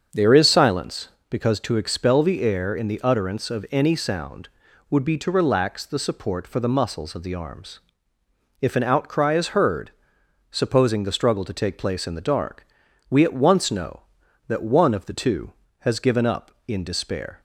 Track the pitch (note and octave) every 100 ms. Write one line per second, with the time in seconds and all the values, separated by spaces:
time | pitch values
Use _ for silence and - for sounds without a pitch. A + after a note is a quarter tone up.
0 | _ - G#2 C#3+ D3+ F3 C3+ F2+ A#1+ -
1 | - _ _ A2+ A#2 G#2+ - A2+ G2+ -
2 | B2 C3+ D#3+ F3+ A2+ F#2 F#2 G#2 A2 G#2+
3 | B2+ B2 F#2 G#2+ - A#2 - C#3 D3+ E3
4 | - F#2 C#2 - - _ _ _ _ C#3+
5 | B2+ D#3+ - F#3 D#3+ G2 F#2+ - - C#3+
6 | - D#3+ G#2+ F2+ - C3 A#2+ C3+ A#2 -
7 | D#2 E2+ F2+ F2+ D#2+ A1+ - - _ _
8 | _ _ _ _ _ _ B2+ B2+ B2 C#3+
9 | - - D3 D#3+ E3+ G#3 C#3+ D2+ - _
10 | _ _ _ _ _ - C3+ C3 B2+ G#2+
11 | G2 - B2 G2+ F#2 F2+ G#2 - G2+ F#2
12 | - E2+ D3 C3+ D2+ - _ _ _ _
13 | _ C3 E3+ B2+ C#3+ F#3+ - G2 D#2+ -
14 | _ _ _ _ - A2+ A2 C#3 D#3+ G2+
15 | - G2 C3 F2 A1 _ _ _ B2+ A2
16 | C3 A#2+ A#2 - _ _ - G2+ F2 F2+
17 | - E2+ - -